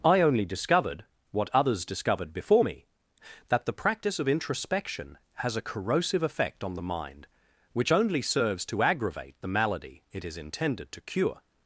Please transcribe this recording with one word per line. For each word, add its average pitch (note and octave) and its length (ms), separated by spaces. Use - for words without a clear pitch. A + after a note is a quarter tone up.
I F#3 180
only C3 240
discovered, G2 600
what G2+ 220
others B2+ 320
discovered F#2 480
before D3 320
me, - 240
that A#2+ 160
the - 80
practice - 440
of C#3 120
introspection C#3+ 880
has A#2 220
a A2+ 40
corrosive C#3 640
effect C#3+ 400
on F#2 140
the F2 60
mind, D2+ 440
which B2 200
only F#3 300
serves A2 460
to G#2+ 160
aggravate G2+ 580
the F#2+ 60
malady F#2+ 560
it F2+ 120
is E2 120
intended E2 560
to - 80
cure. - 400